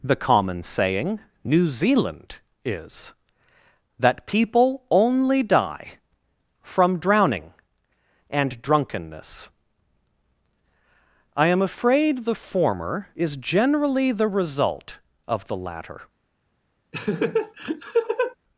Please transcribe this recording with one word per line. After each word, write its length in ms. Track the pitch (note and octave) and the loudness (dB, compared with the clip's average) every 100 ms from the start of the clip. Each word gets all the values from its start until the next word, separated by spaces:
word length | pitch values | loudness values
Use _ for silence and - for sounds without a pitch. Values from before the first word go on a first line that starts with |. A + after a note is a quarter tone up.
The 120 | B2+ | 0
common 480 | C3 - A#2 F#2+ F2 | -2 4 2 2 -6
saying 560 | E2+ - F#2+ F#2+ D3 G#3+ _ _ | -6 0 0 0 -4 -6 _ _
New 240 | - D#3 E3+ | 0 2 2
Zealand 680 | A#2 F#3+ C4+ G2 D#2 - - _ _ | 0 2 2 0 -6 -18 -20 _ _
is, 480 | B2+ F2+ D#2+ - - _ _ _ _ _ _ _ _ - | -8 -8 -10 -16 -16 _ _ _ _ _ _ _ _ 2
that 280 | B2 B2+ - | 2 2 -2
people 580 | G#3+ A3+ A#3+ B3+ C4 _ | 0 2 4 2 0 _
only 540 | F3+ A#3 B3+ C4 C4+ | 4 4 2 2 0
die 540 | A3+ D#3+ F2+ D2 - - _ _ _ _ _ _ | 4 2 2 -4 -12 -20 _ _ _ _ _ _
from 380 | - - F3+ F3+ | -6 2 2 2
drowning 520 | F3+ G#3+ F3 E2+ D#2+ _ _ _ _ _ _ _ _ | 2 2 2 0 -8 _ _ _ _ _ _ _ _
and 320 | C#3+ C#3 A#2+ | -2 -2 -4
drunkenness. 880 | C#3 D3+ C3+ G2 D#2+ D#2 - - - _ _ _ _ _ _ _ _ _ _ _ _ _ _ _ _ _ _ - | 0 0 0 -6 -10 -14 -12 -12 -14 _ _ _ _ _ _ _ _ _ _ _ _ _ _ _ _ _ _ 0
I 120 | D#3+ | 2
am 140 | F3+ | 4
afraid 600 | F#3+ - A#3+ C#4 D#4 B3+ | 0 0 2 4 2 0
the 120 | A3+ A3 | -4 -6
former 760 | - F#3+ D3 F#2 E2+ E3+ G3 | -4 0 2 0 -4 -6 -8
is 220 | - E3 C#3+ | -4 -4 -4
generally 800 | - F3 C4 D4+ C#4+ C4 C4 | -2 0 2 0 0 0 -2
the 140 | G#3 A3 | 0 0
result 720 | G3 E3+ C#3 A2 D2+ - - _ _ - | 0 -2 0 0 -2 -14 -20 _ _ -6
of 200 | G#2+ - | -6 -4
the 80 | G2+ | -6
latter. 480 | F2+ E2 - - - _ _ _ _ _ _ _ _ - - E3+ - A4 - - - - - A#4 A4+ - B3+ - _ | -6 -10 -12 -16 -20 _ _ _ _ _ _ _ _ -8 -6 -2 -2 -2 -6 -12 -10 -10 -2 -2 -2 -4 -4 -6 _